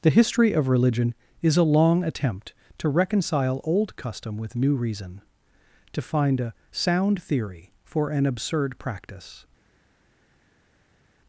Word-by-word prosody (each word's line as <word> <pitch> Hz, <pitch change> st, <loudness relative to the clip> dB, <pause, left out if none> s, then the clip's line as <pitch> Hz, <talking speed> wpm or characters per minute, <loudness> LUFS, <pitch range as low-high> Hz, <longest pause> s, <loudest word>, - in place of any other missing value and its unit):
The 160 Hz, -, +6 dB
history 230 Hz, +3 st, +5 dB
of 155 Hz, -6 st, +1 dB
religion 120 Hz, -2 st, +2 dB, 0.3 s
is 160 Hz, -1 st, +4 dB
a 170 Hz, -3 st, +5 dB
long 165 Hz, +4 st, +5 dB
attempt 130 Hz, -, -4 dB, 0.3 s
to 155 Hz, -, 0 dB
reconcile 155 Hz, -6 st, +1 dB
old 190 Hz, +6 st, 0 dB
custom 110 Hz, -3 st, -8 dB
with 110 Hz, +2 st, -8 dB
new 135 Hz, +4 st, +2 dB
reason, 100 Hz, -6 st, -6 dB, 0.7 s
to -, -, -3 dB
find 140 Hz, -4 st, 0 dB
a 120 Hz, -2 st, -5 dB, 0.2 s
sound 185 Hz, +2 st, +1 dB
theory 100 Hz, -, -5 dB
for 150 Hz, -2 st, -2 dB
an 140 Hz, -2 st, +1 dB
absurd 135 Hz, +1 st, -2 dB
practice. 100 Hz, -3 st, -11 dB
140 Hz, 130 wpm, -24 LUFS, 120-165 Hz, 0.7 s, The